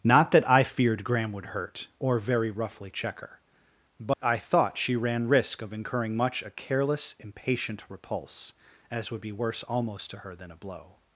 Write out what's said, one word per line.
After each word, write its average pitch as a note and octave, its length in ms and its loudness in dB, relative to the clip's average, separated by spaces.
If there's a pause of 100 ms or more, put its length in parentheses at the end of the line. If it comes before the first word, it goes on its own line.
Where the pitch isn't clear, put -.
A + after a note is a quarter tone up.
Not C3 280 8
that D#3+ 180 6
I C3 140 8
feared A2+ 400 2
Graham A2+ 280 -2
would G2 160 -8
hurt, - 400 -8 (120)
or C3 180 0
very A2+ 320 0
roughly G2+ 400 -6
check - 300 -6
her; - 180 -16 (640)
but A#2 260 -4
I A#2 120 2
thought A#2 380 2
she - 200 -2
ran A#2 320 0
risk B2+ 340 2
of G#2+ 100 -10
incurring A2 460 -4
much B2 240 0
a G#2+ 80 -14
careless, C#3 720 -2
impatient A2+ 680 -4
repulse, - 640 -8 (360)
as A2+ 220 -6
would A2 100 -6
be G#2+ 100 -8
worse A2+ 300 -4
almost A#2 480 -4
to - 80 -12
her F#2+ 180 -12
than F2+ 140 -14
a E2 60 -14
blow. F2 400 -14 (200)